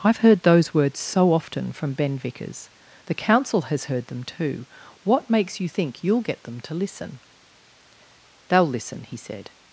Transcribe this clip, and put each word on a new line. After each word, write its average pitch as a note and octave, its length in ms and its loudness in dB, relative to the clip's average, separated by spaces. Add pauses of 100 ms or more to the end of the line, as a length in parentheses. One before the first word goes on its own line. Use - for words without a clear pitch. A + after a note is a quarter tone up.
"I've A3+ 220 4
heard A3 160 8
those E3+ 320 6
words C#3+ 260 2
so F#3 320 2
often C3 420 -2
from C#3 200 -6
Ben C#3 240 -2
Vickers. - 540 -10 (340)
The - 80 -6
council A3 500 0
has - 220 -4
heard B2+ 220 -6
them, B2 160 -10
too. C3+ 420 -8 (380)
What B3 260 0
makes G#3+ 300 0
you F3+ 100 -4
think D#3 360 -6
you'll G#3+ 180 0
get - 240 -8
them A#2+ 160 -12
to - 140 -12
listen?" E3+ 440 -8 (1300)
"They'll F3+ 220 4
listen," A#2+ 340 -8
he A#2 140 -12
said. G#2 340 -14 (220)